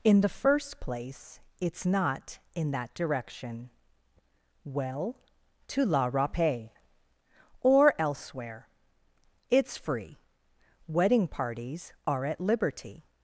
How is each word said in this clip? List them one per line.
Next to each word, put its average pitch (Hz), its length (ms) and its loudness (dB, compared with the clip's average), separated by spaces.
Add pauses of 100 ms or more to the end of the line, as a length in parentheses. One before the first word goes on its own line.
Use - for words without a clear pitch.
"In 202 180 8
the 196 80 2
first - 500 0
place, 123 600 -10 (200)
it's - 260 -4
not 180 540 -2 (160)
in 156 160 -2
that 123 240 -6
direction." 127 720 -6 (960)
"Well! 139 500 -6 (520)
to 277 180 0
la 143 240 2
Rapée." 135 640 0 (920)
"Or 277 380 8
elsewhere." 120 680 -6 (840)
"It's 262 260 2
free. 123 440 -6 (680)
Wedding 185 400 2
parties 123 640 -6 (160)
are 135 160 0
at 151 160 -4
liberty." 180 640 -2 (200)